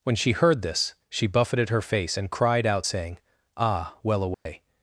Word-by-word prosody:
When 125 -3 +1
she 115 +4 +2
heard 165 -2 +4
this, - - -1
she 115 - 0
buffeted 120 +2 +1
her 115 0 +1
face 95 -5 -2
and 100 0 -5
cried 120 -1 +2
out, 100 -5 +1
saying, 90 -3 -3 0.4
"Ah, 105 -8 -1
well 105 -3 0
away! 90 0 -8
110 Hz, 185 wpm, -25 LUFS, 95-120 Hz, 0.4 s, heard